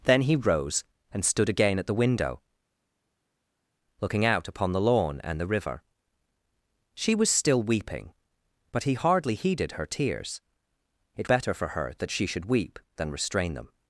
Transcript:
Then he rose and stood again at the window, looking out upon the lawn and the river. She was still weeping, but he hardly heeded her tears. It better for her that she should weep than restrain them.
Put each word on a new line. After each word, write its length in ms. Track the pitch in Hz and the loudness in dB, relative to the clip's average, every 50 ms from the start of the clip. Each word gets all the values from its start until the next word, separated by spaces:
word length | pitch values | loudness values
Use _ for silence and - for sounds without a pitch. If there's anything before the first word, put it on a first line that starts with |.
| - | 6
Then 180 | - 127 131 | 6 4 4
he 140 | 135 139 160 | 6 2 2
rose 480 | 143 110 107 82 76 69 73 - - - _ _ _ _ _ | 2 4 2 2 2 0 -2 -4 -4 -6 _ _ _ _ _
and 120 | - 101 95 | -6 -2 -2
stood 240 | - - - 107 104 | 0 2 2 2 2
again 280 | 98 - 107 101 98 | 4 2 2 4 2
at 80 | 95 90 | 0 -2
the 80 | - 104 | -2 0
window, 480 | 110 120 127 127 104 82 65 64 - _ _ _ _ _ _ _ _ _ _ _ _ _ _ _ _ _ _ _ _ _ _ _ _ _ _ _ _ _ _ _ _ | 2 2 2 2 2 0 -2 -4 -8 _ _ _ _ _ _ _ _ _ _ _ _ _ _ _ _ _ _ _ _ _ _ _ _ _ _ _ _ _ _ _ _
looking 240 | 107 92 - 104 110 | -6 -2 0 2 2
out 220 | 113 110 90 85 | 2 2 0 -2
upon 240 | - - - 98 92 | -8 -4 -2 -2 0
the 100 | 90 95 | 0 2
lawn 400 | 101 113 123 113 90 76 71 69 - | 2 4 4 4 2 0 -4 -6 -6
and 160 | - 80 78 | -6 -4 -4
the 80 | 87 | -2
river. 360 | 92 107 104 - - 62 - _ _ _ _ _ _ _ _ _ _ _ _ _ _ _ _ _ _ _ _ _ _ _ | -2 -2 -2 -2 -6 -8 -8 _ _ _ _ _ _ _ _ _ _ _ _ _ _ _ _ _ _ _ _ _ _ _
She 200 | - - - 226 | -4 0 0 2
was 140 | 214 220 - | 2 2 2
still 320 | - - - 151 135 123 | 2 2 4 4 4 4
weeping, 520 | 107 107 117 107 - - - 60 50 - _ _ _ _ _ _ _ _ _ _ _ _ | 4 2 0 0 0 -6 -10 -10 -10 -14 _ _ _ _ _ _ _ _ _ _ _ _
but 120 | - 120 - | -6 -2 0
he 100 | 139 131 | 0 -2
hardly 420 | 120 - 165 185 185 151 131 110 | 2 2 2 2 2 2 0 -4
heeded 380 | - - 185 190 - 85 73 - | 0 0 0 0 0 -2 -4 -4
her 120 | - 78 | -8 -8
tears. 560 | - - - 147 117 71 50 - - - - _ _ _ _ _ _ _ _ _ _ _ _ _ _ _ | -6 -4 -2 -2 -2 -2 -4 -8 -12 -12 -14 _ _ _ _ _ _ _ _ _ _ _ _ _ _ _
It 140 | - 104 | -8 0
better 300 | - 123 127 - 110 92 | 2 2 2 2 -2 -2
for 140 | - 90 | -2 -4
her 260 | 80 - 85 71 62 - | -4 -2 -4 -4 -4 -4
that 120 | _ 90 85 | _ -6 -6
she 160 | - - 104 | -2 -2 -2
should 200 | 87 - 90 85 | -2 -2 -6 -2
weep 340 | 104 127 117 87 - _ - _ _ _ | 0 0 0 0 -2 _ -20 _ _ _
than 160 | - 82 76 | -6 -6 -6
restrain 420 | 71 69 - - - 101 90 87 76 | -4 -6 -6 -2 -2 -2 -2 -2 -4
them. 160 | 62 58 - _ _ _ | -8 -10 -14 _ _ _